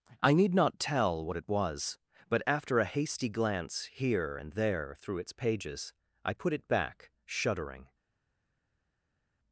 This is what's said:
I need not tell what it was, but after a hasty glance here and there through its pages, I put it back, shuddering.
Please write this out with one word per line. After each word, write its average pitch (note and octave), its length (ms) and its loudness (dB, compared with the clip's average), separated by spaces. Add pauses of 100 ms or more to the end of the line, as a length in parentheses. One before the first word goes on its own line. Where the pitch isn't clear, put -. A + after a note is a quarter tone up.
(200)
I C#3 120 6
need F3+ 200 6
not F3 260 4
tell F#2+ 460 2
what E2+ 120 -4
it E2 100 -8
was, F#2 500 -2 (320)
but A2+ 180 2
after C#3+ 320 2
a G#2 60 4
hasty C#3 440 -4
glance G#2 560 -2
here F#2 520 -2
and D2 180 -10
there F2+ 440 -2
through F#2+ 220 -6
its - 140 -10
pages, G#2 600 -4 (300)
I G2 100 -2
put D#3+ 200 -4
it D3 140 -8
back, E2+ 440 -2 (140)
shuddering. C#2+ 640 -4 (1600)